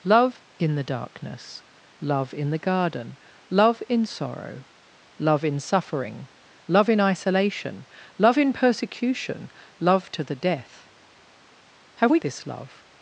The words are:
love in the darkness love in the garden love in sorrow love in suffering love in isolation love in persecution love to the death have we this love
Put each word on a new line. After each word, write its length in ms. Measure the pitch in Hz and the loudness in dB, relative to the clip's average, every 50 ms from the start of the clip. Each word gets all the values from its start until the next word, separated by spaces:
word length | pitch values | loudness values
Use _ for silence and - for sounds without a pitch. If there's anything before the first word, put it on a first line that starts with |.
| - | 4
love 380 | 180 208 233 247 254 247 - _ _ _ | 6 6 6 6 4 -2 -8 _ _ _
in 180 | _ 170 156 151 | _ -2 0 0
the 80 | 147 135 | -2 -2
darkness 760 | - 139 117 123 - - - - 127 131 120 - - - - - _ _ - _ _ _ _ | -4 -6 -6 -6 -10 -12 -12 -12 -12 -12 -12 -16 -18 -20 -20 -20 _ _ -20 _ _ _ _
love 340 | 156 143 143 135 135 127 - | -4 -2 -2 -2 -2 -4 -6
in 160 | 147 147 147 | -4 -4 -2
the 80 | 156 | -2
garden 600 | 156 - 190 185 185 180 170 - 135 117 120 131 _ - - - - - _ | -2 -2 -2 0 0 0 -2 -2 -6 -10 -10 -14 _ -20 -20 -20 -20 -10 _
love 340 | 185 190 214 233 233 - - | 4 4 4 4 4 0 -4
in 180 | - 240 233 220 | -2 0 0 0
sorrow 600 | - - - 139 127 123 - - - - 131 135 _ _ _ _ _ _ _ _ _ _ - | -2 -4 -8 -8 -8 -6 -10 -10 -12 -12 -14 -16 _ _ _ _ _ _ _ _ _ _ -2
love 260 | 151 156 156 143 151 | 2 2 2 4 2
in 140 | 156 143 143 | -2 -2 -2
suffering 680 | - - - 185 - - - 139 123 107 113 123 131 - _ - - - - - _ | -2 0 0 0 0 0 -6 -6 -6 -6 -10 -14 -16 -18 _ -20 -20 -20 -20 -18 _
love 220 | - 170 196 214 226 | 2 4 4 4 4
in 100 | 226 208 | 4 4
isolation 840 | 202 196 185 - - 196 185 190 196 208 - - - - 104 98 127 _ - - - - - | 4 2 0 0 0 0 2 2 0 0 -2 -4 -10 -10 -12 -12 -18 _ -20 -20 -20 -20 -2
love 200 | - 196 226 247 | 4 4 4 6
in 140 | 285 285 277 | 6 2 2
persecution 1000 | 247 - 262 247 226 - - - - - 240 247 254 - - - - - 117 127 - - - - - _ | 2 4 2 2 2 2 -4 -8 -6 -4 -2 -2 -2 -4 -6 -8 -8 -10 -10 -16 -18 -20 -20 -20 -10 _
love 300 | 165 175 190 190 180 - | 2 4 4 2 0 -6
to 120 | - - 147 | -8 -8 -6
the 120 | - 151 | -6 -6
death 540 | 131 - 180 170 135 113 - - - - - _ _ _ _ _ - _ _ _ _ _ - - - _ _ _ _ _ _ _ | -2 -2 -2 -2 -2 -8 -16 -20 -20 -20 -20 _ _ _ _ _ -20 _ _ _ _ _ -20 -20 -20 _ _ _ _ _ _ _
have 160 | - 233 240 | 0 2 4
we 120 | 311 339 | 4 2
this 260 | - 139 - - - | 0 -2 -8 -6 -12
love 380 | 139 120 120 123 131 - - - _ _ - | -12 -12 -12 -14 -18 -20 -20 -20 _ _ -20